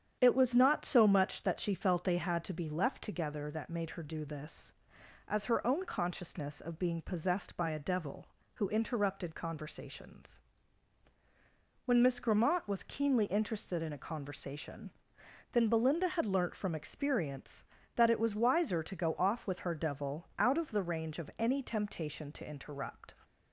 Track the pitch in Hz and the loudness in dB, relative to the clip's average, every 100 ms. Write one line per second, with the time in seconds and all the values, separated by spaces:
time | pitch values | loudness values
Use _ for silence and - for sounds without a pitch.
0 | _ _ 247 254 254 240 262 294 - 247 | _ _ 4 6 4 6 4 2 4 6
1 | 214 196 185 - 196 - - 196 190 175 | 8 6 4 0 -2 -2 -2 0 2 2
2 | - 175 170 170 - 170 160 151 220 - | 2 0 0 -2 -2 -6 -4 0 0 -2
3 | - 165 151 147 147 151 - 170 165 - | -8 -4 -4 -4 -6 -6 -6 -4 -4 -8
4 | 151 156 147 147 151 - - _ _ - | -6 -6 -6 -8 -8 -12 -14 _ _ -20
5 | - - - 214 - 233 233 311 370 - | -20 -20 -4 -2 2 0 2 0 -2 -2
6 | 180 - - - 147 - - 160 180 170 | -2 -2 -8 -6 -6 -6 -8 -2 -2 -2
7 | - 175 175 180 - - 165 156 147 180 | -2 -2 0 0 -2 -4 -2 -2 -2 -2
8 | 151 - - _ _ - 208 220 226 226 | -2 -10 -14 _ _ -4 0 0 0 0
9 | 202 - 165 - 170 160 151 - 139 - | 0 0 -8 -4 -6 -6 -8 -8 -10 -12
10 | - - - - _ _ _ _ _ _ | -14 -16 -18 -20 _ _ _ _ _ _
11 | _ _ _ _ _ _ _ _ - 240 | _ _ _ _ _ _ _ _ 2 6
12 | 247 247 - 208 247 349 - 196 - - | 6 4 2 4 4 2 -2 -4 -4 -2
13 | 285 254 208 208 214 214 - 175 160 143 | 2 4 4 2 0 -4 -2 -2 -2 -6
14 | - 151 143 - - 147 - - - _ | -6 -6 -6 -8 -8 -8 -8 -10 -12 _
15 | _ _ - - _ 240 226 226 247 330 | _ _ -20 -20 _ 2 4 4 4 4
16 | 359 339 220 185 180 - 185 160 - - | 2 0 0 2 0 -2 -4 -4 -6 -4
17 | 277 254 147 135 - - - - - - | 0 0 0 -6 -10 -16 -16 -20 -8 2
18 | 233 233 226 208 233 311 277 175 160 170 | 4 4 0 2 2 4 2 -2 -2 -2
19 | 165 - 190 240 - 175 180 156 156 143 | -2 2 0 0 -4 -4 -4 -2 -2 -2
20 | 139 151 - - 220 285 320 208 175 165 | -4 -6 -8 0 2 2 0 -2 0 -2
21 | 160 151 143 - 233 277 247 214 208 - | -2 -6 -8 -2 0 0 0 -2 -2 -4
22 | 151 - 143 - - 143 - 143 117 - | -4 -4 -8 -8 -8 -8 -8 -6 -6 -8
23 | - - _ _ _ | -20 -20 _ _ _